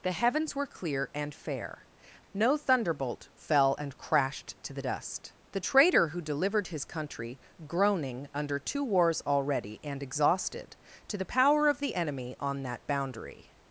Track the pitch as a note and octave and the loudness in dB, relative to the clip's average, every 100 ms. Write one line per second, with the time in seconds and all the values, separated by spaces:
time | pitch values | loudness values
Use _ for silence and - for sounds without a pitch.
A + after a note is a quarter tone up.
0 | F#3 E3+ A#3+ C#4 D#4 C#4 C#4 - F3 C3+ | -4 2 2 2 -2 -4 -6 -4 -2 0
1 | C#3 D3 D3 - - C3 F#2 - - _ | -2 -4 -6 -6 -6 -4 -6 -12 -20 _
2 | - - _ G3 A3+ C#4+ - B3+ F#3+ C#3+ | -20 -20 _ 0 2 2 2 2 2 0
3 | C3 G#2 - - - D3 C#3 - C#3+ - | -2 -4 -10 -20 0 4 4 2 -6 -8
4 | - D3+ C3+ - - - - C3+ B2+ G2 | 2 2 2 -4 -14 -14 -10 -6 -4 -4
5 | - - - - _ G3 - C4+ E4+ C4+ | -6 -12 -14 -20 _ -6 2 6 6 6
6 | D#3+ E3+ D3+ D3 F#3+ G#3 F#3 D#3 - E3 | 4 0 -4 -2 0 0 -2 -8 -6 -8
7 | D3+ - A#2 A#2+ - - D3 E3+ G3+ F#3+ | -8 -8 -10 -10 -18 -18 -6 2 4 2
8 | C#3 B2 C#3+ C#3+ D3 C#3+ - C#4 C4+ F#3+ | -2 -6 -6 -6 -2 -2 -2 -4 2 4
9 | E3+ D#3+ C#3+ C#3+ C#3 C3 G#2 G#2+ D3 C#3 | 4 2 0 0 2 -2 -2 -8 -8 -6
10 | C3+ C#3+ D3 F#3 - - - - - - | -6 2 2 2 -2 -8 -12 -18 -20 -20
11 | - F#3+ F#3 B3 C4+ D4+ D4 C#4+ C#4+ - | -10 -8 -2 2 4 6 4 2 -2 -2
12 | D#3+ C#3 B2 - C#3 C#3 C3+ B2 - C#3 | -2 -2 -6 -4 -4 -2 -4 -6 -2 -2
13 | C3+ A#2 D2 G#1 - - _ | -2 -6 -10 -12 -20 -20 _